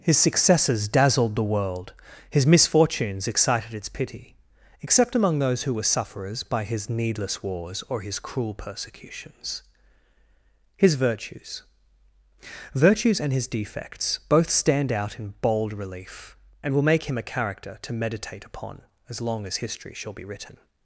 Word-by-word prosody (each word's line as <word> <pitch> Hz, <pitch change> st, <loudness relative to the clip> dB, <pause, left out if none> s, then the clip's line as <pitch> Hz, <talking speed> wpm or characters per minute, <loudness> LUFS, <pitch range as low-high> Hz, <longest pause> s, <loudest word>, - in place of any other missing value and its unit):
His 160 Hz, -5 st, +4 dB
successes 140 Hz, -, +5 dB
dazzled 125 Hz, -2 st, +3 dB
the 105 Hz, -1 st, -1 dB
world; 95 Hz, -4 st, -4 dB, 0.3 s
his 145 Hz, -2 st, +2 dB
misfortunes 155 Hz, -, +5 dB
excited 115 Hz, 0 st, +2 dB
its 105 Hz, -, -7 dB
pity, -, -, -9 dB, 0.5 s
except 245 Hz, -1 st, +4 dB
among 195 Hz, -10 st, +3 dB
those 130 Hz, -3 st, 0 dB
who 135 Hz, -4 st, -2 dB
were 110 Hz, -, -5 dB
sufferers 100 Hz, +5 st, -1 dB
by 120 Hz, -3 st, -4 dB
his 105 Hz, -1 st, -6 dB
needless 115 Hz, -4 st, -4 dB
wars 95 Hz, -1 st, -7 dB
or 115 Hz, -, -5 dB
his 100 Hz, +1 st, -5 dB
cruel 115 Hz, -6 st, -6 dB
persecutions. 100 Hz, -1 st, -10 dB, 1.1 s
His 195 Hz, -6 st, +5 dB
virtues 125 Hz, -6 st, -4 dB, 1.1 s
virtues 210 Hz, -, +4 dB
and 145 Hz, -2 st, -2 dB
his 130 Hz, -2 st, -1 dB
defects 105 Hz, -4 st, -4 dB
both 160 Hz, +2 st, +4 dB
stand 140 Hz, -4 st, +2 dB
out 105 Hz, +1 st, -4 dB
in 105 Hz, -2 st, -11 dB
bold 110 Hz, -1 st, 0 dB
relief, 95 Hz, -3 st, -12 dB, 0.3 s
and 145 Hz, -, -2 dB
will 145 Hz, -, +3 dB
make 155 Hz, +2 st, +3 dB
him 135 Hz, -5 st, -4 dB
a -, -, -10 dB
character 100 Hz, -5 st, -5 dB
to -, -, -8 dB
meditate 115 Hz, -2 st, -6 dB
upon -, -, -14 dB, 0.3 s
as 120 Hz, -1 st, -9 dB
long 115 Hz, -3 st, -4 dB
as 95 Hz, -, -3 dB
history -, -, -9 dB
shall -, -, -10 dB
be -, -, -14 dB
written. -, -, -13 dB
115 Hz, 150 wpm, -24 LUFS, 105-140 Hz, 1.1 s, successes